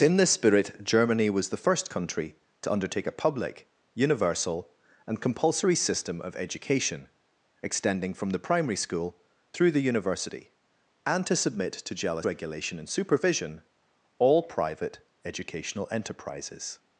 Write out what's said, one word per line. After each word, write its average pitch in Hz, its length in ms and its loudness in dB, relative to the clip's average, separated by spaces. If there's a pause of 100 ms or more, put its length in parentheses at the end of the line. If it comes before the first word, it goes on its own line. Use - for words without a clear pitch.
In 165 160 6
this 185 140 6
spirit, 104 520 4
Germany 113 460 4
was 98 200 0
the - 140 -6
first - 280 2
country 82 420 -4 (300)
to - 80 -2
undertake 98 340 0
a - 60 -2
public, 127 560 -4 (260)
universal, 98 760 0 (340)
and 110 160 -4
compulsory 165 540 2
system 87 460 -2
of 90 140 -10
education 90 760 -4 (520)
extending 92 540 -2
from 98 160 -4
the 92 80 -2
primary 160 360 0
school 87 440 -4 (340)
through 175 160 6
the 143 180 2
university, 92 640 -2 (560)
and 180 220 0
to 190 80 4
submit 104 380 0
to - 200 -10
jealous 85 340 -2
regulation 82 540 -4
and 78 100 -12
supervision 151 760 0 (560)
all 151 240 6
private 80 560 -4 (240)
educational - 680 -8
enterprises. - 880 -8 (220)